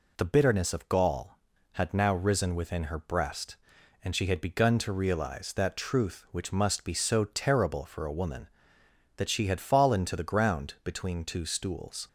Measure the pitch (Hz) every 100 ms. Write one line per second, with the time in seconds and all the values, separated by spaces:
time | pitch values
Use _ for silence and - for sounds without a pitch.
0 | _ - 92 143 139 101 87 85 - 92
1 | 90 67 - _ _ _ _ - 90 98
2 | 101 92 98 98 92 87 82 87 78 78
3 | - 87 71 - - - _ - _ _
4 | 95 - 95 90 90 - 117 117 - 95
5 | 95 85 67 65 - - 95 - - 135
6 | 101 - - 87 - 92 101 - - 82
7 | - 110 104 - - 139 87 73 - -
8 | 78 76 90 64 - _ _ _ _ _
9 | _ - 98 - 101 92 - 139 139 104
10 | 87 87 82 101 110 80 71 - - -
11 | 92 87 82 90 80 - 98 85 - -
12 | -